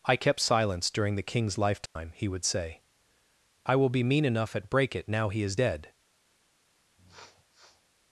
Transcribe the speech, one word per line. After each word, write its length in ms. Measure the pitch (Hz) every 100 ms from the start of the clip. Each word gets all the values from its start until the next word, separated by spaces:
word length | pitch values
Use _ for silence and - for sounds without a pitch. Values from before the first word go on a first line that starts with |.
"I 100 | -
kept 240 | 127 143 143
silence 500 | - 113 110 90 -
during 240 | - 104
the 60 | 101
king's 380 | - 123 110 92
lifetime," 520 | 101 101 - 80 82
he 120 | - 104
would 160 | 92
say; 380 | - 101 82 - _ _ _ _ _ _ _ _ -
"I 80 |
will 140 | 131 135
be 140 | 127
mean 220 | 120 143
enough 300 | 147 110 110
at 140 | - -
break 260 | 131 135
it 120 | - -
now 200 | 110 110
he 140 | 107
is 140 | 101
dead." 400 | 95 123 78 - _ _ _ _ _ _ _ _ _ _ _ - - - _ _ _ - _ _ _ _